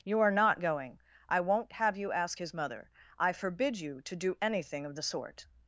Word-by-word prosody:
"You 215 +3 +1
are 210 -1 +7
not 210 -1 +6
going. 150 -7 -2 0.3
I 180 +1 +4
won't 200 +5 +1
have 220 -3 +2
you 200 0 -4
ask 175 +1 -1
his 175 -3 -7
mother. 145 -7 -6 0.3
I 180 +1 +4
forbid 195 +7 -1
you 145 -5 -8
to 185 - -8
do 185 +1 -1
anything 175 -9 -1
of 145 -1 -9
the 155 - -9
sort. - - -4
180 Hz, 210 wpm, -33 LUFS, 155-205 Hz, 0.3 s, are